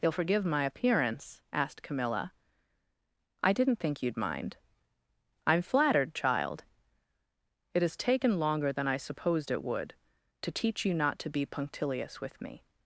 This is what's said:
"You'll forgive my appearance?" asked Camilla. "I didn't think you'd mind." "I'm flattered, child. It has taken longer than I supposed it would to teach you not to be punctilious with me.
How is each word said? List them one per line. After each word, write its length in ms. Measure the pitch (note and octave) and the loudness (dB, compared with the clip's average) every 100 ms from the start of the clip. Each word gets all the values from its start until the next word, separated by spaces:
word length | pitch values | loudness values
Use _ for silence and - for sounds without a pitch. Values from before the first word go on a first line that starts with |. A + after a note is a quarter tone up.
"You'll 100 | E3 | 0
forgive 340 | D#3 E3+ G#3 | 0 0 2
my 200 | F#3 D3 | 2 2
appearance?" 760 | C#3 - B3 G3+ A#2+ A2+ - - _ | 0 0 2 4 2 -2 -10 -20 _
asked 300 | D3+ C#3+ - | -2 -2 -6
Camilla. 500 | - C#3 A#2+ G#2+ F#3 _ _ _ _ _ _ _ _ _ _ _ | -6 -4 -2 -2 -6 _ _ _ _ _ _ _ _ _ _ _
"I 100 | F#3+ | 0
didn't 220 | G3+ B3+ A#3+ | 4 2 2
think 240 | D3+ D3 | -2 -2
you'd 160 | B2 A2+ | -2 -2
mind." 400 | F#2+ C2+ - - _ _ _ _ _ _ _ _ | -4 -2 -6 -10 _ _ _ _ _ _ _ _
"I'm 160 | - E3+ | 2 2
flattered, 540 | - C4+ D4+ D#3 C3+ | 2 2 4 2 0
child. 480 | - C3+ A2 C#2 - - _ _ _ _ _ _ _ _ _ _ | -2 0 0 -2 -6 -14 _ _ _ _ _ _ _ _ _ _
It 80 | F3+ | 0
has 140 | E3+ | 0
taken 440 | - - B3+ B3 F#3 | 0 0 2 4 2
longer 340 | D3+ D3+ C#3+ | 2 2 0
than 140 | C3+ C#3 | 0 -2
I 100 | C3+ | -2
supposed 540 | - - F3 E3 D3 | -4 -2 0 0 0
it 120 | G#2+ | -2
would 300 | B2 G#2+ D#2 - _ _ _ _ | -2 -4 -6 -12 _ _ _ _
to 100 | - | -8
teach 340 | - A3+ - | -2 -2 0
you 80 | G3 | -2
not 260 | E3+ D3 - | 2 0 0
to 100 | D3+ | -4
be 160 | D3 | -2
punctilious 760 | C#3 - C#3 - C#3+ B2+ - - | -2 -4 -6 -4 -2 -2 -6 -8
with 220 | A#2 - | -10 -8
me. 220 | - - _ _ | -12 -12 _ _